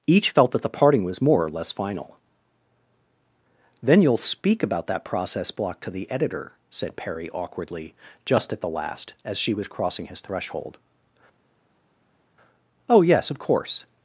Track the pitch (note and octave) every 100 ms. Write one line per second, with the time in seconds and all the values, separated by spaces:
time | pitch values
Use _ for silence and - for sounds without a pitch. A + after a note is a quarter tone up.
0 | - F#3 - - B2+ A2+ A#2+ - D3 C#3
1 | F2+ F#2 C3+ A#2+ D#2+ D#2+ - - G2 F#2
2 | - _ _ _ _ _ _ _ _ _
3 | _ _ _ _ _ _ _ _ A#2 F3+
4 | D#3+ A2+ - - F#3+ A3 G#2 F2 - F#2
5 | - F#2 F2+ - F2 - G2 F2 - F#2
6 | - B2+ D#3 D2 - _ _ - E2+ -
7 | - E2 E2 F2+ E2+ - E2 E2+ D#2+ _
8 | - - - B2 - - F2 D#2+ D#2 D#2
9 | - _ - G2+ - G#2 G2 - F#2 -
10 | E2+ E2 - F#2 - D#2 - - _ _
11 | _ _ _ _ _ _ _ _ _ _
12 | _ _ _ _ _ _ _ _ - A#3
13 | F3 C3+ - C3+ - A#2 - - - _